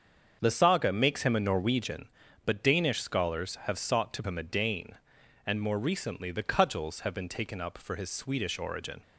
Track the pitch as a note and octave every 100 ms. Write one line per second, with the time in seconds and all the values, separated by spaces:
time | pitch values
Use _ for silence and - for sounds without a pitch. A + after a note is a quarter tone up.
0 | _ _ _ _ A2+ - F3 F#3 G#2 G2+
1 | C3+ C#3+ C3 A2+ G2+ F#2+ G2+ B2+ - D#2
2 | - _ - - - G#2 C#3 D#3+ E3 A2+
3 | - F#2+ F2 E2 F#2 - - G2 - A#2
4 | G#2 - G#2 F2 E2 G2+ A2 F#2 - -
5 | _ _ - _ - G#2 G#2 G#2 B2+ F#3+
6 | - F2+ F2+ F2+ - - F#3 F#2 D#2 -
7 | G#2 F#2 F#2 - A2 G2 E2+ - - F#2
8 | F#2 - C3+ C3+ F#2 - E2+ E2 E2+ -
9 | -